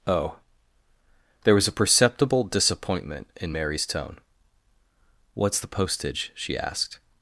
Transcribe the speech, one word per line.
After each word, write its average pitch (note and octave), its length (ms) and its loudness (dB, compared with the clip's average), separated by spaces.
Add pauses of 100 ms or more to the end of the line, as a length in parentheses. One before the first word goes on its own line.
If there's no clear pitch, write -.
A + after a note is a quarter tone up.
"Oh." E2 320 -2 (1040)
There A2 100 8
was G2+ 140 6
a G2+ 100 -6
perceptible B2 680 4
disappointment F2+ 920 -2
in E2 180 -6
Mary's D2+ 340 -2
tone. - 340 -8 (1120)
"What's G2+ 260 -2
the - 100 -6
postage?" - 680 -4
she - 200 -6
asked. - 440 -6 (220)